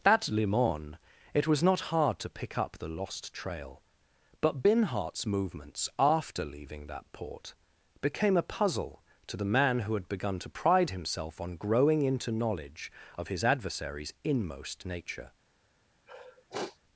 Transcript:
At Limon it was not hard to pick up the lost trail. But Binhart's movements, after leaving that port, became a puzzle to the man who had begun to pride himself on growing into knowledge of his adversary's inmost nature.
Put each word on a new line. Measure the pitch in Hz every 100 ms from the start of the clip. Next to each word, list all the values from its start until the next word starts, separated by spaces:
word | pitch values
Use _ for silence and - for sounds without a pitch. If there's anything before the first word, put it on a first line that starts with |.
At | 196 220 -
Limon | 107 104 107 123 78 76 80 _ - -
it | 151 156
was | 147
not | 175 185 -
hard | 165 143 95
to | -
pick | - 120 -
up | - -
the | 82
lost | 80 95 - -
trail. | - 95 82 69 67 _ _ _ _ _ _
But | 156 139
Binhart's | 196 226 196 113 82 - 107
movements, | 101 95 76 69 - - -
after | 139 160 - -
leaving | 76 73 73 76 73
that | 71 -
port, | - 85 - - - _ _ _ _
became | 147 - 208 180
a |
puzzle | - - 202 117 69 - _ _ -
to | 98
the |
man | 101 120 139 123
who | 104
had | 107 90
begun | 98 104 92
to | -
pride | - 160 185 180
himself | 95 - - 80 -
on | 90 87
growing | 104 113 143 156
into | 135 131 -
knowledge | 113 117 90 71 73 - - - -
of | 85
his | 92
adversary's | 113 139 92 - 71 73 76 -
inmost | 156 135 90 69 71 - 90
nature. | 87 - - 67 _ _ _ _ _ _ _ _ - - - _ - - _ _